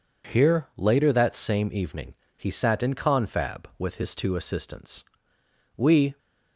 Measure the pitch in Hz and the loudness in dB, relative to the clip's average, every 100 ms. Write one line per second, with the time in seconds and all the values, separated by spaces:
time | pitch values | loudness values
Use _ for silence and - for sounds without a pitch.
0 | _ _ - 110 147 165 - - 98 127 | _ _ -4 2 4 2 -2 -2 2 4
1 | 151 120 120 - - 104 104 104 87 80 | 4 4 2 0 -2 0 0 -2 -4 -6
2 | - - _ _ 98 - 120 110 123 135 | -10 -16 _ _ -6 0 0 0 -2 -2
3 | 151 135 107 - 65 - - _ 92 - | 0 0 0 -2 -4 -8 -18 _ -6 -4
4 | 92 - 101 90 - 87 - 60 - - | -6 -4 -2 -2 -4 -6 -6 -14 -10 -12
5 | _ _ _ _ _ _ _ - 131 160 | _ _ _ _ _ _ _ -2 4 4
6 | 139 - _ _ _ | 2 -4 _ _ _